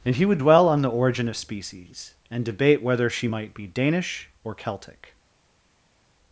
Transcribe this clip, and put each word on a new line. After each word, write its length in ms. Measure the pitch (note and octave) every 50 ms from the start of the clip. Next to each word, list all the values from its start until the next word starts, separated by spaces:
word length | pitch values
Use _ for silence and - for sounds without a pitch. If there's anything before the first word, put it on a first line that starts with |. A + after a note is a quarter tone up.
| -
And 120 | B2 B2
he 100 | A#2+ F#3
would 140 | G3+ G3+
dwell 320 | D3+ C3+ D3+ D#3+ E3+ F3+ E3+
on 140 | D3+ D3
the 80 | C#3 B2+
origin 380 | A2+ A#2+ B2+ B2+ A#2+ B2+ A#2+ A#2
of 80 | G#2
species, 760 | - - - A2 G2+ F#2+ - - F#2 F2+ F2 E2 - - - _ _ _ _
and 140 | A#2 A#2+ A#2+
debate 380 | A#2+ G#2 F#2 C3+ C#3+ D3 -
whether 260 | A2 B2 B2+ A#2+ B2 A#2
she 180 | - - -
might 280 | A#2 A2 A2 G#2+ G#2+ -
be 140 | - G#2
Danish 640 | F#2+ - B2+ C3 D3 E3 F3+ F3 - - - - - _ _ _
or 100 | A2 G#2
Celtic. 600 | - - A#2+ G2+ F#2+ - - - _ - - _ _ _ _ _ _ _ _ _ _ _ _ _ _ _ _ _ _ _ _ _ _ _ _